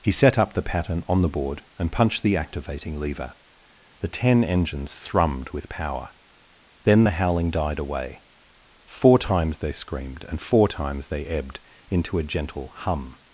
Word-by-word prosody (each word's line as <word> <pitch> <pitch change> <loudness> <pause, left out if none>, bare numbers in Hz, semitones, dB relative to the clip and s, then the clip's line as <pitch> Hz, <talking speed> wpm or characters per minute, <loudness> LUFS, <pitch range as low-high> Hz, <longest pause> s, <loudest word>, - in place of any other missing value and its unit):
He - - +2
set - - +8
up - - +3
the - - -1
pattern 85 +1 -3
on 90 +1 +3
the 90 - +3
board 70 0 -5
and 85 - -3
punched 115 +3 +2
the 105 -2 +3
activating 80 -2 -6
lever. 70 -4 -6 0.7
The - - -4
ten 120 0 +4
engines 80 -8 -1
thrummed 70 -6 -1
with - - -9
power. 65 -5 -6 0.7
Then 105 +2 +7
the 105 - +4
howling 85 -2 0
died 75 -2 -2
away. 70 -2 -6 0.6
Four 125 -1 +7
times 80 -8 0
they - - -4
screamed 65 -1 -5
and - - -6
four 110 -4 +5
times 70 -4 -6
they - - -6
ebbed 65 - -6 0.3
into 90 0 -1
a 80 - -1
gentle 75 - -6
hum. 65 -3 -5
80 Hz, 165 wpm, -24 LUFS, 70-95 Hz, 0.7 s, set